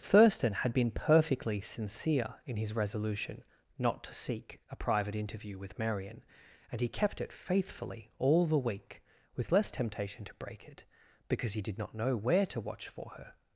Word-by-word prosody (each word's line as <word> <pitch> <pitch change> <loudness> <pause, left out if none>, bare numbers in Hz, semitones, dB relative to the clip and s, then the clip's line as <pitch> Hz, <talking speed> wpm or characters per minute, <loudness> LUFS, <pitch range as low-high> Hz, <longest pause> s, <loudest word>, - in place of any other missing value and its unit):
Thurston 200 - +8
had 120 +4 0
been 120 -2 +3
perfectly 135 -9 +4
sincere 110 +4 -2
in 125 -7 -5
his 110 0 -3
resolution 105 -1 -2 0.3
not - - 0
to - - -10
seek - - -1
a - - -9
private 105 0 0
interview 105 -1 -6
with 100 +2 -12
Marian; 105 -3 -3 0.5
and 120 - -5
he 120 - +3
kept 205 - -1
it - - -5
faithfully 180 - -3
all 155 +7 +5
the 155 -2 +3
week, 120 -7 -4 0.3
with 125 - -4
less 195 +3 +5
temptation 105 -4 -4
to - - -11
break - - -12
it, - - -17 0.5
because 115 -5 0
he 110 - -2
did 100 0 -5
not 105 0 -6
know 125 +4 +1
where 170 - +4
to 115 - -4
watch 110 - -7
for - - -11
her. - - -16
110 Hz, 175 wpm, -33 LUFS, 105-135 Hz, 0.5 s, Thurston